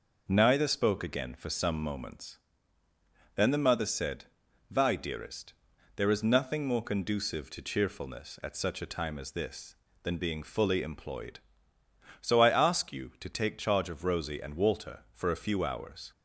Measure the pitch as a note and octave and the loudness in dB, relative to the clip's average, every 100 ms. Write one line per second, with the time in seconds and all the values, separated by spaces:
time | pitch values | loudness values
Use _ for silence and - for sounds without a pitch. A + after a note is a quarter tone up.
0 | _ _ - G2 A2+ C#3 D3+ - A2+ F2+ | _ _ 0 6 6 6 2 2 2 0
1 | E2+ C#2+ B1+ B1 E2 - F2 D#2 D2+ C#2 | -4 -6 -8 -8 -8 -2 0 0 -2 -4
2 | A1 - - - _ _ _ _ _ _ | -10 -14 -18 -20 _ _ _ _ _ _
3 | _ _ _ - A2 D3 C#3 A#2+ G#2+ - | _ _ _ 2 2 4 4 4 0 -2
4 | D#2 C2 - _ _ _ _ G2+ C3+ F2+ | -4 -4 -14 _ _ _ _ 0 2 0
5 | D2 A#1 - - - _ _ _ _ - | -4 -6 -8 -14 -16 _ _ _ _ 0
6 | G2+ G#2 A2 B2 C3+ D3+ C#3 B2 A2 G2+ | 2 4 4 2 2 -4 0 -2 0 -2
7 | F#2 G#2 - D#2 C#2+ - C#2+ G#2 G2 - | 0 -2 -2 -6 -8 -12 -4 0 0 -2
8 | C2+ B1 - - D2 - F#2 F2 E2+ - | -8 -8 -14 -10 -10 -4 -6 -4 -8 -4
9 | D#2+ D2 C2+ F2 C#2+ - - _ _ _ | -6 -6 -6 -6 -6 -8 -18 _ _ _
10 | - F2 F2 D#2 - - G2+ F#2 C#2+ D2 | -4 -2 -2 -4 -4 0 2 2 -2 -8
11 | - B1+ A#1 - _ _ _ _ _ _ | -8 -8 -10 -14 _ _ _ _ _ _
12 | - - - A#2 A#2 A#2 D#3+ F3 - C3+ | -20 -12 2 8 8 8 4 2 -6 -10
13 | B2+ - - - G#2+ A2 - G2 F2+ D#2 | -12 -10 -10 -2 -2 -2 2 2 2 -2
14 | F2+ F2 C#2+ D2 D2 D2+ G#2 G2+ - A#1+ | 0 0 -2 -8 -8 2 2 2 -6 -14
15 | _ - F2+ E2 - G2+ D2+ A#1+ - - | _ -4 -2 -2 -2 0 0 -4 -10 -14
16 | - _ | -18 _